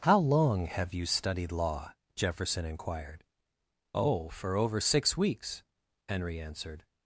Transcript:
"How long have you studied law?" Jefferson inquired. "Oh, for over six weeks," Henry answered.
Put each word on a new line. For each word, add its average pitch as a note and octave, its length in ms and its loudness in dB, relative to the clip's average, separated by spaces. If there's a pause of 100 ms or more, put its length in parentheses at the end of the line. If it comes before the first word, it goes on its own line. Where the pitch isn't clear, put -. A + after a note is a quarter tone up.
"How G#3 160 8
long C#3 480 4
have F2+ 300 -4
you F2 100 -2
studied F2+ 460 -2
law?" E2 420 -2 (220)
Jefferson F2+ 500 0
inquired. D#2+ 580 -8 (720)
"Oh, F2 360 0
for F#2 260 -4
over G#2+ 260 0
six - 340 2
weeks," - 460 -2 (480)
Henry F2 320 -2
answered. D#2 440 -12 (200)